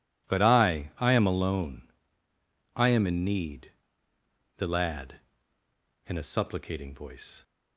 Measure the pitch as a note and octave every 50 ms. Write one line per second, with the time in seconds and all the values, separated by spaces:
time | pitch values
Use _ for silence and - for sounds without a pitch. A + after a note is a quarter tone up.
0 | _ _ _ _ _ _ G2 F#2 G2+ A2+ B2 B2 A2 F#2 E2 D2+ D2 D2+ _ -
1 | A#2+ B2 B2+ A#2+ G#2 F#2+ F#2 F#2 F#2 F#2+ G2 F#2+ F2 C#2+ C2 A#1+ - _ _ _
2 | _ _ _ _ _ _ _ _ _ _ _ _ _ _ _ - A#2+ B2 B2 A2+
3 | G#2 F2+ F2 F2 F2+ G2 G2+ G2 E2+ D#2 C#2+ B1+ - - _ _ _ _ _ _
4 | _ _ _ _ _ _ _ _ _ _ _ - G2 E2+ F2 F2 F2+ E2 C#2+ C#2+
5 | C2+ C2 - - _ _ _ _ _ _ _ _ _ _ _ _ _ _ _ _
6 | _ - F2+ E2 D#2 - - A2 G2+ - - E2+ - - E2 D2 C#2+ C#2 C2+ -
7 | D2 C#2+ - - - - - - - _ _ _ _ _ _